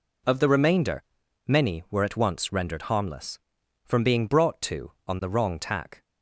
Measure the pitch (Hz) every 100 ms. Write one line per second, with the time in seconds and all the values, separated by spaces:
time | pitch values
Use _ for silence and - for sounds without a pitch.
0 | _ _ - 131 147 139 151 185 117 69
1 | _ _ _ _ - 143 127 82 - 101
2 | 101 110 110 82 - 95 87 80 - 107
3 | 98 67 - - _ _ _ _ _ 120
4 | 117 120 107 151 165 - - 78 62 _
5 | - 92 92 113 104 85 - 98 - -
6 | _ _